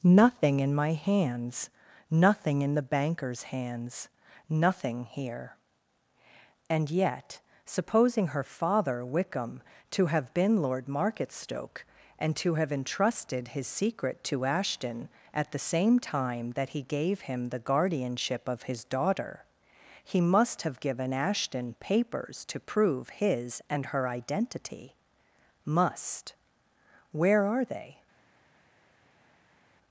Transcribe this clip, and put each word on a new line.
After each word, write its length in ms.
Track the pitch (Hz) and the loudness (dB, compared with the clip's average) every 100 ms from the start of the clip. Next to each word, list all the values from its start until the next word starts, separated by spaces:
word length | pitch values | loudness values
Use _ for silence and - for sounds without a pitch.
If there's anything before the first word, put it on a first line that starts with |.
Nothing 580 | 175 185 240 - 147 139 | 10 10 8 6 2 4
in 120 | 139 | 2
my 200 | 147 151 | 2 0
hands, 760 | 160 190 202 147 120 120 - - _ - - _ | 0 2 2 2 -2 -6 -8 -12 _ -20 -20 _
nothing 540 | 160 185 208 160 143 | 6 6 4 0 0
in 100 | 139 | 2
the 80 | 147 | 0
banker's 640 | 131 143 147 165 131 123 | 0 0 0 -2 -4 -6
hands, 640 | - 131 123 120 120 - - _ _ - - | -8 -6 -6 -6 -8 -12 -18 _ _ -20 -2
nothing 560 | 156 170 185 131 120 | 2 2 2 -4 -6
here! 520 | 120 - 131 120 123 - _ _ _ _ _ _ _ - - _ _ | -8 -8 -6 -8 -12 -18 _ _ _ _ _ _ _ -20 -20 _ _
And 220 | 160 147 | 0 2
yet, 500 | 170 185 127 - - _ _ | 2 2 0 -12 -20 _ _
supposing 640 | - - - 220 247 233 175 | -6 -4 2 4 6 4 0
her 140 | 139 | 0
father, 640 | 131 - 170 208 151 123 | -6 -4 0 2 0 -4
Wickham, 560 | 123 151 190 143 117 127 - - _ | -2 -2 -2 -4 -6 -8 -18 -20 _
to 160 | - 175 | 0 2
have 260 | 156 123 | 2 0
been 300 | 175 196 220 | 0 2 2
Lord 240 | 139 131 127 | 2 -2 -2
Marketstoke, 1000 | 139 196 - 135 - - 123 127 - - - - - | -2 -2 -2 -8 -8 -10 -10 -10 -14 -20 -20 -20 -4
and 180 | 156 151 | -4 0
to 180 | 180 | 0
have 160 | 160 151 | 0 0
entrusted 760 | 143 135 - 208 - - 127 123 | -2 -4 0 0 0 -6 -6 -4
his 180 | 143 131 | -8 -8
secret 560 | - 220 - 131 - | -2 -2 -2 -6 -4
to 200 | - 135 | -4 -2
Ashton 640 | 131 160 202 - 120 117 117 - - | 0 0 -2 -4 -6 -6 -10 -16 -8
at 160 | 151 147 | -4 -4
the 80 | 143 | -6
same 400 | - 165 208 247 | -2 2 4 4
time 540 | - 143 127 120 117 | 2 -2 -2 -4 -4
that 140 | 120 135 | -4 -4
he 120 | 151 | -6
gave 400 | 131 143 165 202 | -4 -2 0 -2
him 280 | - 127 123 | -4 -4 -4
the 100 | 123 | -6
guardianship 880 | 120 139 185 151 127 120 - 123 - | 0 2 2 0 -4 -4 -4 -4 -4
of 140 | 123 | -6
his 200 | - 120 | -6 -8
daughter, 640 | - 131 165 196 - - - _ _ _ - - | -4 -2 0 0 -4 -12 -20 _ _ _ -20 -20
he 160 | - 185 | -2 2
must 440 | 170 190 240 - | 4 4 4 -2
have 160 | 160 131 | -6 -4
given 340 | 143 123 131 | -4 -2 -2
Ashton 640 | 131 156 208 - 127 123 - | 0 0 -2 -4 -4 -6 -10
papers 640 | - 208 240 - - - | -2 0 0 -6 -8 -14
to 140 | - 131 | -10 -12
prove 500 | - 214 208 131 123 | -4 2 2 2 -6
his 520 | - 208 170 120 - - | -2 0 0 -4 -10 -6
and 180 | 143 127 | -4 -2
her 200 | 139 127 | -2 -2
identity 880 | 123 - 151 247 - - - - _ _ _ _ _ _ _ | -4 -4 -4 -2 -6 -10 -14 -16 _ _ _ _ _ _ _
must! 680 | - 160 180 - - - - - _ _ _ _ _ - _ | -2 2 2 -2 -12 -12 -14 -20 _ _ _ _ _ -20 _
Where 340 | 151 175 208 | 0 2 4
are 200 | 202 247 | 2 0
they?" 360 | 240 104 - - _ _ _ _ _ _ _ _ _ _ _ _ _ _ _ _ _ _ _ | -4 -6 -12 -20 _ _ _ _ _ _ _ _ _ _ _ _ _ _ _ _ _ _ _